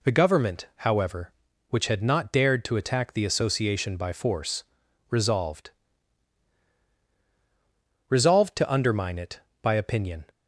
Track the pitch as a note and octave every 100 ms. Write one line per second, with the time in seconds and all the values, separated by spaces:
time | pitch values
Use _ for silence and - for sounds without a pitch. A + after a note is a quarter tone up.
0 | - B2 F3+ F#3 A2+ F2 - _ A#2 G#2+
1 | F#2 F2 F2 _ _ _ _ A#2+ - G#2
2 | A2+ D#3 A#2+ C3 C3+ B2+ - A2 - B2+
3 | B2 - G2+ - A2+ - G#2+ G2+ - F#2
4 | F#2 E2+ B2 F2 D2 - _ _ _ _
5 | _ A#2 G#2 G#2 E2 D#2 - _ _ _
6 | _ _ _ _ _ _ _ _ _ _
7 | _ _ _ _ _ _ _ _ _ _
8 | _ C3 D3 F#3+ G#3 - - C3+ B2 G#2+
9 | F#2 F2 F2 - _ _ A#2 G#2+ G#2 A2+
10 | F#2+ E2 - _